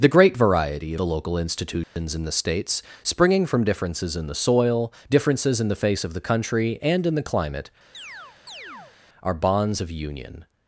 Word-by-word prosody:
The 145 - +8
great 185 +3 +8
variety 80 -8 +1
the 95 - -2
local 85 0 -3
institutions 85 -1 -5
in 80 - -5
the 80 - -7
States, - - 0 0.2
springing 185 +2 +4
from 125 -7 +1
differences 90 -4 -3
in 80 -2 -5
the 70 - -8
soil, 120 0 +2 0.2
differences 140 -3 +2
in 110 - 0
the 100 - -3
face 100 -2 +1
of 80 - -7
the - - -7
country, 115 0 -1
and 170 +4 +1
in 160 - +1
the 150 - -1
climate, 75 -4 -4 1.5
are 90 -1 -2
bonds 100 +5 +1
of 90 -3 -6
union. 75 -5 -10
100 Hz, 170 wpm, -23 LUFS, 80-125 Hz, 1.5 s, The